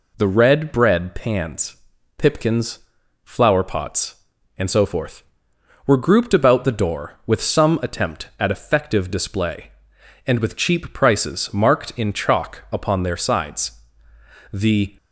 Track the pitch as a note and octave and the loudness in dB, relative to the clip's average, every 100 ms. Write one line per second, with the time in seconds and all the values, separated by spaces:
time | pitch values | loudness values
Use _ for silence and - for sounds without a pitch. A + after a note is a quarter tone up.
0 | _ - G2+ G2+ A#2+ D3+ D#3 A#2+ A#2 F2 | _ -2 0 4 4 4 0 2 4 2
1 | F2+ - A#2+ G#2 E2 C#2+ - - _ _ | -2 -8 -4 -4 -4 -8 -12 -12 _ _
2 | _ - D3 D3 A2+ A2+ A2+ - _ _ | _ 0 0 0 -2 -2 -4 -10 _ _
3 | _ _ _ - A#2 F#2+ F#2+ D#2+ C#2+ - | _ _ _ 2 4 4 0 -6 -6 -8
4 | - - _ _ _ - F#2 G#2+ G2+ E2+ | -10 -14 _ _ _ -6 -2 2 0 -2
5 | D2 - _ _ _ _ _ _ - C#3 | -8 -14 _ _ _ _ _ _ 2 2
6 | C#3 G#3+ A#3+ F3+ C3+ B2 C3+ G#2+ F2+ D#2 | 6 2 4 4 4 4 2 0 -2 -2
7 | D2+ - - A2 - - D#3 D#3+ A#2+ - | -10 -14 -2 -2 0 2 2 2 -4 -4
8 | F2+ D#2 - _ G2+ G2 - D3+ - G#2 | -6 -6 -18 _ -4 -4 -2 -4 0 -2
9 | F2+ F#2+ - G2 F2 - - _ _ _ | -2 -6 -6 -4 -4 -6 -16 _ _ _
10 | - _ - A#2+ A2 - - E3+ - - | -20 _ -2 -2 -2 -4 -2 -2 -4 2
11 | C3 G#2 D2+ C#2 - G2+ A2+ D3+ - - | 2 2 -2 -8 -6 0 2 2 -2 -6
12 | G#2+ - - G#2+ D2+ - - G#2+ - G2 | -4 -2 0 0 -2 -14 -10 -6 -2 -2
13 | F2+ F2 - A2 D2+ - - - _ _ | -2 -4 -2 -2 -4 -8 -10 -10 _ _
14 | - - _ - - G2 A2 G#2 F#2+ _ | -20 -20 _ -20 -12 -2 0 2 -2 _
15 | _ | _